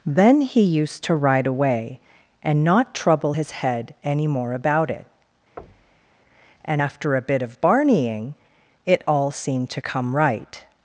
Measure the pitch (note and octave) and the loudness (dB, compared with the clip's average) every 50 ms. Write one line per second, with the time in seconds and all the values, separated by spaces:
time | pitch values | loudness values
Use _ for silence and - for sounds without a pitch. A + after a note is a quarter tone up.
0 | _ D#3 C#3+ F3+ G3 A3+ C4+ D4+ C#4+ B3+ - A#3+ G#3 F#3 D#3+ D3+ D3+ D3 - - | _ 0 2 4 6 6 6 4 2 2 2 2 4 4 2 0 0 -2 -6 -10
1 | - - E3+ D3+ C#3+ C#3 C3+ C3 B2+ C3+ C3 C3 C#3 C3+ B2 A2+ A2+ A#2 B2+ - | -2 -2 0 2 2 2 2 2 0 0 -2 0 0 0 0 -2 -4 -8 -14 -18
2 | _ _ _ _ _ _ _ _ - D3+ D3+ D3+ D3+ E3 F3+ A3+ C4 - - - | _ _ _ _ _ _ _ _ -2 0 0 2 2 4 2 2 2 0 -6 -2
3 | - F3+ D#3+ D3 - D3 C#3+ D#3+ D3+ - - - - C3 B2 A#2 A#2 - - _ | 2 2 2 2 0 -4 -2 -2 -6 -6 -6 -4 -4 -2 -2 -4 -6 -10 -16 _
4 | - D3 C#3+ D3 D3+ D3+ D3 B2+ B2 A#2+ B2 B2+ C3 D3+ D3 D#3+ D#3+ C#3 - - | -6 -2 -2 0 0 0 -2 -2 -2 -4 -6 -4 -2 0 0 0 0 -2 -4 -10
5 | - _ _ _ _ _ _ _ _ _ _ - - - - _ _ _ _ _ | -10 _ _ _ _ _ _ _ _ _ _ -20 -20 -20 -20 _ _ _ _ _
6 | _ _ _ _ _ _ _ _ _ _ _ _ - - D#3 D3 C#3+ C#3 - _ | _ _ _ _ _ _ _ _ _ _ _ _ -8 -4 -2 -2 -2 -2 -4 _
7 | - D3+ C3+ C3 A#2+ - C#3 C3+ B2+ A2+ A#2+ _ - E3 G#3+ C4 D4+ D4 A#3 E3 | -4 -2 -2 -2 0 -2 -2 -2 -2 -6 -6 _ 0 2 2 4 4 2 2 2
8 | B2+ A#2 A2 G#2+ A2 C3 D3+ _ _ _ _ _ _ _ _ _ _ F3+ F#3 - | 2 -2 -4 -6 -8 -10 -12 _ _ _ _ _ _ _ _ _ _ 0 0 0
9 | - - D3+ C#3+ C#3 C#3 C#3 - - D3 C3+ B2+ B2+ B2 - C#3 - - - C3+ | 2 -2 0 0 0 -2 -6 -6 -6 -4 -4 -4 -4 -4 -8 -10 -8 -6 -6 -4
10 | B2 B2 B2+ D3 D#3 C#3+ A2+ G2+ - _ - - - _ _ _ | -4 -2 0 0 2 0 0 -2 -8 _ -20 -20 -20 _ _ _